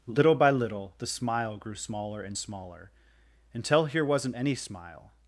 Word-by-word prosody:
Little 145 Hz, +7 st, +6 dB
by 145 Hz, -2 st, +7 dB
little 110 Hz, -8 st, -2 dB
the 120 Hz, -, -8 dB
smile 115 Hz, -3 st, -3 dB
grew 105 Hz, +1 st, -12 dB
smaller 105 Hz, 0 st, -7 dB
and 100 Hz, +1 st, -8 dB
smaller, 95 Hz, -4 st, -9 dB, 0.6 s
until 145 Hz, +7 st, +3 dB
here 160 Hz, 0 st, 0 dB
wasn't 140 Hz, -4 st, 0 dB
any 135 Hz, +2 st, 0 dB
smile. 90 Hz, -8 st, -12 dB
115 Hz, 160 wpm, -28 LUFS, 100-140 Hz, 0.6 s, by